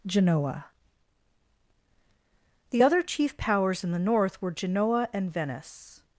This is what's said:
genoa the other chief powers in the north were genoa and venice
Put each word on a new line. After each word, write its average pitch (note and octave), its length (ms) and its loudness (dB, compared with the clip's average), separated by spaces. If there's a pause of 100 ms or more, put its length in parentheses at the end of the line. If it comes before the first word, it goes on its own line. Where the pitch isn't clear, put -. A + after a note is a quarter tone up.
genoa E3 600 2 (2000)
the A#3+ 120 4
other D#4 200 6
chief - 340 -2
powers F#3+ 480 0
in F3 80 -2
the F3 80 -2
north G3 420 0
were F3+ 100 -4
genoa G#3+ 600 -2
and F#3+ 220 -4
venice - 680 -8 (160)